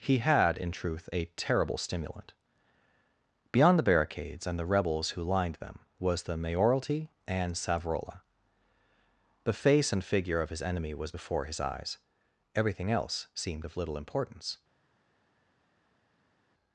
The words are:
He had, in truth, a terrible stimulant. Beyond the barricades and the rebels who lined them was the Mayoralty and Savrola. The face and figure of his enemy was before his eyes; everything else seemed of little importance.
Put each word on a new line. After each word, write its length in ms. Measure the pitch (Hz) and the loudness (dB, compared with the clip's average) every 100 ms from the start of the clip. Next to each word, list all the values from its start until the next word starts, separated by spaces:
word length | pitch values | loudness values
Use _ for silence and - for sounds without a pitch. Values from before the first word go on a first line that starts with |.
He 140 | - 131 | 2 2
had, 400 | 127 139 87 80 | 4 4 4 2
in 140 | 87 | -4
truth, 360 | - 90 82 - | -2 -4 -4 -4
a 160 | 90 82 | -4 -4
terrible 420 | - - 120 80 - | -6 0 2 2 -2
stimulant. 560 | - 87 76 - - _ _ _ _ _ _ _ _ _ _ _ _ | -4 -4 -6 -10 -16 _ _ _ _ _ _ _ _ _ _ _ _
Beyond 260 | 113 160 180 | 6 6 6
the 120 | 113 | 6
barricades 580 | 82 78 - 76 76 90 | 4 4 -4 -8 -6 -4
and 100 | 85 | -2
the 80 | |
rebels 460 | 85 98 90 78 78 | 2 2 2 0 -2
who 100 | - | -4
lined 340 | 85 95 87 | 0 0 0
them 220 | 78 - - _ _ | -4 -12 -14 _ _
was 240 | 90 87 | 0 0
the 120 | - | -2
Mayoralty 760 | 82 82 85 110 135 - 151 156 _ - | -4 -2 2 4 2 0 -4 -4 _ -4
and 260 | 92 90 | -2 -2
Savrola. 680 | 87 - 85 82 80 - - _ _ _ _ _ _ _ _ _ _ _ _ | -4 -2 -2 0 -4 -4 -16 _ _ _ _ _ _ _ _ _ _ _ _
The 100 | - | -2
face 400 | 104 139 147 139 | 2 4 4 4
and 100 | 98 | -2
figure 380 | - 101 87 82 | 0 0 2 0
of 80 | 78 | 0
his 140 | 80 | -4
enemy 320 | 85 90 78 | -2 -2 -4
was 160 | 73 80 | -6 -6
before 360 | - - 82 71 | -8 -4 -2 -2
his 120 | 78 | -4
eyes; 400 | 69 - - - _ _ _ _ _ | -4 -4 -10 -14 _ _ _ _ _
everything 340 | - 110 92 92 | -2 0 -2 -2
else 380 | 113 60 - - | -2 -2 -8 -10
seemed 320 | - - 78 | -10 -8 -6
of 100 | 80 | -8
little 220 | - 82 73 | -6 -6 -6
importance. 640 | 73 139 127 - - - _ _ _ _ _ _ _ _ _ _ _ _ _ _ _ _ _ _ _ _ _ | -6 -6 -6 -8 -12 -12 _ _ _ _ _ _ _ _ _ _ _ _ _ _ _ _ _ _ _ _ _